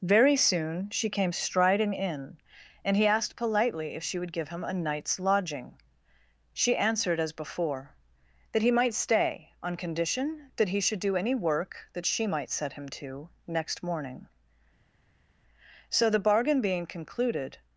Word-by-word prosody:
Very 225 +10 +7
soon 175 - +2
she 220 0 -1
came 195 -3 +1
striding 190 +4 +3
in, 165 -5 -5 0.4
and 195 0 +2
he 215 - +5
asked 210 +1 +2
politely 215 -8 0
if 160 - -8
she 180 - -2
would 175 -1 -6
give 160 -3 -4
him 170 +1 -7
a - - -4
night's 155 -2 -1
lodging. 185 -8 -1 0.8
She 245 - +3
answered 210 -6 +1
as 160 -1 -1
before, 150 -3 -5 0.6
that 220 - +1
he 240 - +5
might 240 -1 +3
stay 215 -9 +1
on 175 0 -4
condition 255 - -3
that 215 -4 +2
he 200 +2 0
should 200 0 +1
do 195 -1 0
any 220 +9 +1
work 170 -5 -2
that 175 0 -3
she 225 - +2
might 155 -8 -2
set 145 -3 -2
him 145 -1 -11
to 140 +3 -10 0.2
next 165 0 -3
morning. 155 -7 -6 1.6
So 230 -1 +5
the 215 0 +3
bargain 230 +7 +3
being 180 -3 -1
concluded 175 - -4
185 Hz, 160 wpm, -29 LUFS, 160-215 Hz, 1.6 s, Very